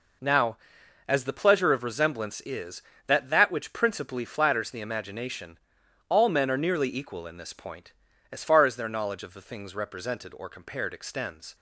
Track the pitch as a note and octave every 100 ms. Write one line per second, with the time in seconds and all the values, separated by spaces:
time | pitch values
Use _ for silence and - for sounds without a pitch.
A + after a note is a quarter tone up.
0 | _ _ C3+ C#3+ A#2 A2 _ - - _
1 | - C#3 B2+ - G#3 G3+ F3+ C3 A#2+ A2+
2 | D#3 B2 G#2+ - - B2 F2 - _ _
3 | - C#3+ B2+ D#3+ G#3 E3 - - A#3 -
4 | C3 B2+ A#2 - D3+ A#2+ G#2+ A#2 G#2+ A2
5 | G2 G#2 B2 - E2+ E2 _ _ _ _
6 | _ F#3 A#3 D#3 C3+ C3 E3 F3 C3+ C3
7 | C#3 F2+ E2+ E2+ E2+ - F#2 E2 - _
8 | _ _ _ B2 - D#3 C3+ B2 A2+ A2
9 | G#2 G2 F#2+ G2 - A2 G2 G2 G#2 F#2
10 | G#2 A2+ F#2 - F2+ F#2 E2+ C#3 G2 F2
11 | - C3+ A2 D#2 - -